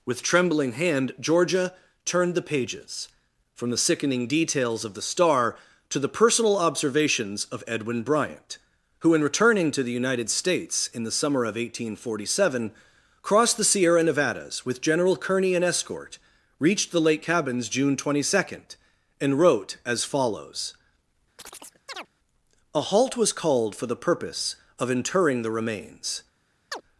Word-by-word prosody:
With 125 0 -5
trembling 155 -7 +2
hand 140 -3 0
Georgia 180 +3 +2 0.3
turned 175 0 +1
the 175 - +1
pages, 140 -7 -5 0.5
from 120 - -6
the 120 - -3
sickening 140 -6 +1
details 135 -6 0
of 110 -5 -10
the - - -11
Star - - +2 0.3
to - - -2
the - - -2
personal 225 -2 +4
observations 145 - +1
of - - -11
Edwin 115 +1 -4
Bryant, 125 - -3 0.4
who 165 0 +4
in 155 -2 +3
returning 190 +3 +4
to 135 - -1
the 120 - -5
United 125 -2 -2
States 180 -2 0
in 120 - -8
the 110 - -7
Summer 140 -3 +1
of 110 - -5
eighteen 115 -1 -6
forty 105 -2 -7
seven, 125 - +1 0.5
crossed 230 +3 +4
the 215 - -2
Sierra 175 -4 +6
Nevadas 150 -3 -1
with 125 0 -5
General 175 +6 +3
Kearney 190 +1 0
and 175 0 +2
escort, 415 - -3 0.4
reached 205 - +2
the 170 -1 +2
lake 155 -1 +3
cabins 130 -9 -1
June 135 +4 0
twenty 145 0 0
second, - - -2 0.4
and 140 -1 0
wrote 175 - +3
as - - -1
follows: - - -4 2.0
A - - +1
halt 245 +7 +2
was 215 -4 +3
called 120 - 0
for - - -6
the - - -4
purpose - - -3 0.2
of 130 - -3
interring 130 +1 +1
the 110 -1 -4
remains. 115 -3 -5
145 Hz, 145 wpm, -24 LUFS, 120-175 Hz, 2.0 s, Sierra